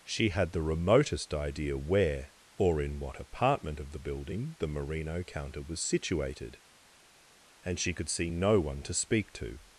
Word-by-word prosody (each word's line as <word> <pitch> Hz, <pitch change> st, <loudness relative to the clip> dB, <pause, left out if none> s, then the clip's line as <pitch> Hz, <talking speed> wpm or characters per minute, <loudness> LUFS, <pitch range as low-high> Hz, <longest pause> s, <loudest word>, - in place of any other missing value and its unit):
She 110 Hz, 0 st, +2 dB
had 95 Hz, -5 st, +1 dB
the 85 Hz, -, -1 dB
remotest 85 Hz, -, +4 dB
idea 75 Hz, -1 st, -2 dB
where, 70 Hz, -3 st, +2 dB, 0.2 s
or 80 Hz, -4 st, +4 dB
in 70 Hz, 0 st, -4 dB
what 70 Hz, -2 st, -9 dB
apartment 75 Hz, -1 st, +1 dB
of 70 Hz, -1 st, -10 dB
the -, -, -10 dB
building, 70 Hz, -, -6 dB
the -, -, -1 dB
merino 80 Hz, +3 st, -4 dB
counter 75 Hz, -4 st, -8 dB
was 80 Hz, +3 st, -6 dB
situated, -, -, -1 dB, 1.0 s
and 90 Hz, -1 st, -3 dB
she 90 Hz, -, +2 dB
could 85 Hz, 0 st, -6 dB
see 85 Hz, +1 st, +1 dB
no 95 Hz, +5 st, +5 dB
one 70 Hz, -4 st, -4 dB
to 90 Hz, -, -6 dB
speak 90 Hz, +4 st, +2 dB
to. -, -, -9 dB
80 Hz, 165 wpm, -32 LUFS, 70-90 Hz, 1.0 s, no